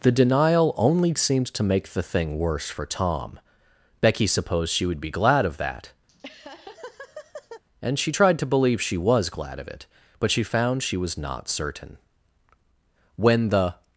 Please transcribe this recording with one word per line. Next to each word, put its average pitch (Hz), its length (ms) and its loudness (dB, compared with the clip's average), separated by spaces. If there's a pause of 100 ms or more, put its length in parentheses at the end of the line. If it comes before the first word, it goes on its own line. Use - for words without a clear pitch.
The 131 100 6
denial 143 640 4
only 170 380 2
seemed 131 320 0
to - 160 -4
make 95 260 2
the - 120 -4
thing 78 380 -2
worse 80 320 -2
for - 160 -8
Tom. 76 520 -4 (600)
Becky 113 240 4
supposed 87 480 -2
she 92 140 -2
would 85 120 -4
be - 120 -8
glad 117 340 2
of 76 120 -4
that, 69 340 -8 (1900)
and 135 160 -2
she 156 160 -2
tried 180 280 4
to 151 60 -2
believe 127 360 2
she - 160 -4
was 98 320 2
glad 69 300 -10
of 69 100 -12
it, - 160 -16 (340)
but 107 100 0
she 120 140 0
found 123 400 0
she - 140 -4
was 90 200 -4
not 69 320 -8
certain. - 480 -8 (1160)
When 117 340 4
the 95 260 2 (220)